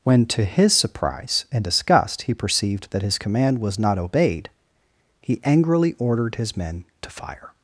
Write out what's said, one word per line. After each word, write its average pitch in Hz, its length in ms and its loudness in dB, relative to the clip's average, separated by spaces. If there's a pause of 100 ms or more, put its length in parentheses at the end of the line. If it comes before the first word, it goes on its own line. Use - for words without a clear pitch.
When 123 240 6
to 110 180 0
his 196 280 4
surprise - 760 -2
and 113 120 0
disgust - 600 2
he 120 100 -2
perceived 101 580 -4
that 98 120 -2
his 98 160 -4
command 127 400 0
was 104 200 -4
not 104 200 2
obeyed, 90 520 -2 (720)
he - 240 -4
angrily 165 540 4
ordered 117 380 -2
his 113 200 -6
men 87 300 -8 (160)
to - 80 -16
fire. - 400 -16 (140)